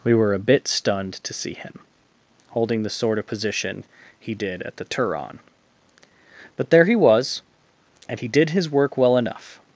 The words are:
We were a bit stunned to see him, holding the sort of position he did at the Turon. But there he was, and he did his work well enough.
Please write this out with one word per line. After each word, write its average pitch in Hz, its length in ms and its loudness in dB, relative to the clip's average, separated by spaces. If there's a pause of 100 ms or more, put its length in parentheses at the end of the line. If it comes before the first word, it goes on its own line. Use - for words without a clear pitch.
We 120 100 4
were 110 200 2
a 98 60 -2
bit 127 280 2
stunned 98 560 -4
to - 100 -10
see - 200 -10
him, - 260 -18 (720)
holding 117 340 -2
the 104 60 -4
sort 110 300 -2
of - 80 -8
position 101 580 -6 (360)
he 113 140 -10
did 98 300 -6
at - 140 -14
the 110 80 -10
Turon. 78 540 -6 (1160)
But 131 140 -6
there 165 160 8
he 233 100 2
was, 127 460 4 (680)
and 117 120 -8
he 127 80 -8
did 147 240 2
his 170 180 -2
work 143 280 0
well 127 200 4
enough. - 400 -4 (180)